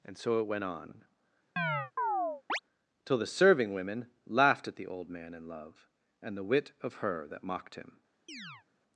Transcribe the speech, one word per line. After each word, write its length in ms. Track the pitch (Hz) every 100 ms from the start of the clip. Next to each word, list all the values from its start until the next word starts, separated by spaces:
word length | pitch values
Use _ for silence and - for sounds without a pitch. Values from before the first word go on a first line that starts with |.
And 140 | - 98
so 220 | 120 113
it 80 | 107
went 160 | 104
on, 400 | 95 82 78 113 - _ _ _ _ - - - - - 480 807 359 587 _ - _ _ _ _ -
till 120 | 131
the 80 | 107
serving 480 | - 190 160 107
women 340 | 98 95 110 120 _ -
laughed 420 | 113 139 123 -
at 80 | -
the 100 | 90
old 240 | 92 85
man 240 | 87 82
in 140 | 85 82
love 400 | 82 78 - _ _ _ _
and 140 | 110 101
the 80 |
wit 280 | 98 139 143 _
of 140 | 127 -
her 320 | 107 85 73
that 160 | -
mocked 320 | 92 90 - -
him. 220 | - - _ _ - - 196 - _ _ _